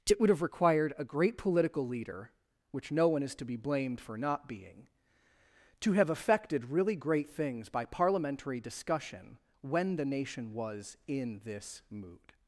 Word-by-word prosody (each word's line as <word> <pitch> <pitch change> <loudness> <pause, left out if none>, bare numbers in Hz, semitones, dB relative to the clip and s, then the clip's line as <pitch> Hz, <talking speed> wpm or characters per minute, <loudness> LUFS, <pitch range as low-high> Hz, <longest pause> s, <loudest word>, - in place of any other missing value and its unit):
It 210 - +6
would 220 -2 +6
have 205 -4 +6
required 160 -3 +4
a 145 - -5
great 165 - +2
political 165 - +2
leader, 120 -2 -8 0.4
which 135 +2 -8
no 165 +3 +6
one 155 -4 +2
is 135 - -5
to 135 - -9
be 125 0 -5
blamed 130 -1 -2
for 110 -1 -11
not 145 +3 -2
being, 95 -7 -15 0.9
to 215 -2 +3
have 195 -2 +6
effected 160 - +1
really 190 +7 +3
great 150 -2 0
things 135 -9 -5
by 120 +2 -2
parliamentary 145 -7 0
discussion 120 -1 -5 0.2
when 170 +6 0
the 150 - -1
nation 135 -4 -4
was 110 -3 -7
in 125 -8 -4
this 105 -2 -10
mood. 95 -4 -15
140 Hz, 165 wpm, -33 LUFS, 120-165 Hz, 0.9 s, It